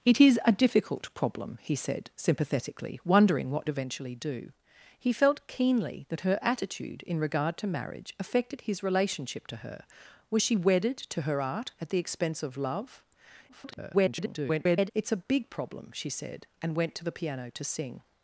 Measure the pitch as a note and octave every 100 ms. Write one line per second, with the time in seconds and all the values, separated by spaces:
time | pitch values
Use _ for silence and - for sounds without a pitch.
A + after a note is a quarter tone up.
0 | - A#3+ C#4+ A#3 - G3 B3 A3 - -
1 | - - B2 - - A2+ - C#3 - -
2 | - - - C#3+ D3+ C#3+ - - G#2+ -
3 | E3+ G3 G#3 D3 C3 D3 - C#3+ C3 -
4 | C3 B2 D3+ B2 - _ _ _ - _
5 | B3 A#3 C#4+ D4 - - B3+ B3+ D#3 -
6 | - D#3+ F#3 G3 - B3+ - - - C3+
7 | - E3 D3+ D3+ D3+ F3 G#3 D3+ - -
8 | - - F#3+ B3 A#3+ C4 - F#3+ F#3+ F#3
9 | G3 - C3+ - - A2+ A2 - - -
10 | - - _ A3 - A3 F3+ F#3 A3 C4+
11 | - - D3 C#3 C3+ E3 B3 _ D#3+ F#3
12 | E3 - E3 D#3+ C#3 B2+ C3+ D#3 C4 -
13 | _ _ - - _ - - - - G3
14 | F#3+ - E3+ - C#3+ D#3 F3+ F3 G3 -
15 | - G3+ - C4+ A#3 - B2+ - - A#2+
16 | - - A#2 - - _ E3 D#3 E3 -
17 | E3+ - E3 C3 B2 - C#3+ - C3+ -
18 | _ _